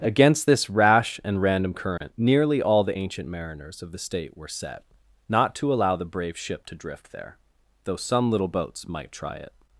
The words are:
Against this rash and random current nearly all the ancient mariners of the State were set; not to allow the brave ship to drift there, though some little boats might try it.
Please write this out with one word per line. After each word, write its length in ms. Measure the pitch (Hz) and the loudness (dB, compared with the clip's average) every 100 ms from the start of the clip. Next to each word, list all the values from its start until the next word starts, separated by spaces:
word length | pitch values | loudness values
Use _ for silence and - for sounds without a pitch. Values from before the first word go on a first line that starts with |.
Against 480 | 117 110 143 151 - | 0 6 6 6 4
this 240 | 135 - | 2 2
rash 500 | 101 107 113 120 - | 4 8 6 4 -8
and 180 | - 98 | -4 0
random 320 | 95 95 95 | 2 2 0
current 380 | 90 98 87 76 - | -4 -6 -6 -8 0
nearly 460 | 117 139 151 143 | 4 4 4 0
all 220 | 95 107 | 4 4
the 120 | 101 | 4
ancient 360 | 95 95 - 78 | -2 -6 -6 -10
mariners 520 | 87 82 76 73 - | -8 -10 -12 -14 -14
of 100 | 87 | -14
the 60 | 80 | -12
State 380 | - 90 78 - | -8 -6 -8 -12
were 120 | 78 | -14
set; 360 | - 73 - _ _ _ _ - | -10 -10 -12 _ _ _ _ -2
not 260 | 110 131 - | 0 0 0
to 160 | 143 | -2
allow 240 | 127 95 90 | 2 2 0
the 80 | |
brave 340 | 87 92 85 82 | -4 -6 -6 -8
ship 280 | - 87 - | -10 -10 -10
to 100 | 82 | -14
drift 380 | 80 73 _ | -12 -14 _
there, 240 | - 50 - _ _ _ _ - | -16 -16 -18 _ _ _ _ -8
though 100 | 90 | -6
some 340 | - 123 123 | 0 0 2
little 200 | 107 95 | 2 0
boats 360 | 90 80 - - | -2 -4 -10 -10
might 280 | 80 67 | -10 -10
try 240 | - 73 - | -10 -10 -10
it. 160 | - _ _ | -14 _ _